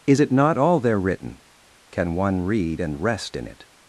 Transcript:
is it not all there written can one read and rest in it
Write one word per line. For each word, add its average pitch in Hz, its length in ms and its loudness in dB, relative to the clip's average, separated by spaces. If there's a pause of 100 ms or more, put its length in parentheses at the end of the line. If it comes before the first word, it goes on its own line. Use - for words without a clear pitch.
is 139 140 6
it 143 120 4
not 139 260 2
all 156 240 2
there 113 180 2
written 90 400 -4 (520)
can 87 240 -2
one 95 260 0
read 87 400 -2
and 76 220 -6
rest 107 340 -4
in 60 120 -8
it - 200 -20 (220)